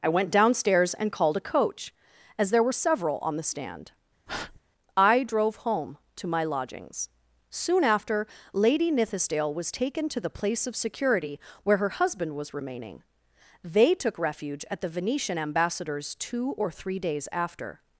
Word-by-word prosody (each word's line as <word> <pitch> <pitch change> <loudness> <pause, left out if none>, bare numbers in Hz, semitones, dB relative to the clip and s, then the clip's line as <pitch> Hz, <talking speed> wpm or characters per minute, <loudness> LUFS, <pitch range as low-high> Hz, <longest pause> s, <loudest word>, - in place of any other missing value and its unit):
I - - +3
went 180 +2 +2
downstairs 205 -5 +5
and 215 0 -2
called 160 -2 +2
a - - -3
coach, - - 0 0.4
as 210 -3 +2
there 230 0 +6
were 255 - +2
several 260 - +1
on 160 -1 -3
the 160 - -4
stand. - - -6 1.0
I 210 +6 +7
drove 220 -3 0
home 215 - -3 0.2
to - - -8
my 165 -1 0
lodgings.' 135 - -5 0.4
Soon 360 -1 +2
after 215 -2 +2 0.3
Lady 265 +12 +4
Nithisdale 195 - 0
was 170 +1 -4
taken 310 +5 -2
to 245 - -3
the - - -3
place 215 +4 -2
of 245 -3 -6
security 210 - 0 0.2
where 205 +1 +5
her 200 0 0
husband 175 - -1
was 145 0 -8
remaining. 130 -5 -9 0.6
They 215 - +6
took 230 - -3
refuge 150 -3 -4
at 200 - -6
the 185 - -3
Venetian 190 - -2
ambassador's 155 -1 -1
two 245 +3 -4
or 210 -3 -1
three 190 +3 -6
days 155 -7 -3
after. 175 -1 -5
195 Hz, 160 wpm, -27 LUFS, 160-230 Hz, 1.0 s, I